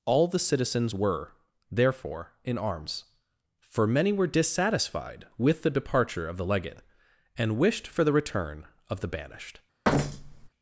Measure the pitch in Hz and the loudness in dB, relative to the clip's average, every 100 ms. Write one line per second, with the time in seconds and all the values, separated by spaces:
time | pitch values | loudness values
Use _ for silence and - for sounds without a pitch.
0 | - 131 175 180 - 135 123 120 117 98 | 4 4 4 2 2 2 2 0 0 2
1 | 101 80 73 _ _ _ _ 98 127 127 | 0 0 -6 _ _ _ _ 2 2 2
2 | 73 80 - _ - 117 104 82 78 - | -8 -10 -12 _ -6 -4 -2 -4 -8 -12
3 | - _ _ _ _ _ _ - 107 131 | -14 _ _ _ _ _ _ 0 2 4
4 | 196 202 180 160 156 - 196 214 - - | 2 2 2 2 0 0 0 0 -2 -4
5 | 60 60 - - 135 160 160 135 - 135 | -10 -16 -18 2 2 2 0 -2 0 0
6 | 117 - 80 90 90 101 71 - _ _ | 2 -2 -6 -4 0 0 -2 -14 _ _
7 | _ _ _ - 113 110 185 - - - | _ _ _ -4 -2 2 2 0 -6 2
8 | 151 147 147 104 80 76 - _ _ 98 | 4 4 0 -4 -4 -10 -16 _ _ -6
9 | 90 80 71 57 - - _ _ - - | -4 -6 -10 -16 -18 -18 _ _ 2 2
10 | - - - - - _ | 0 -8 -14 -18 -20 _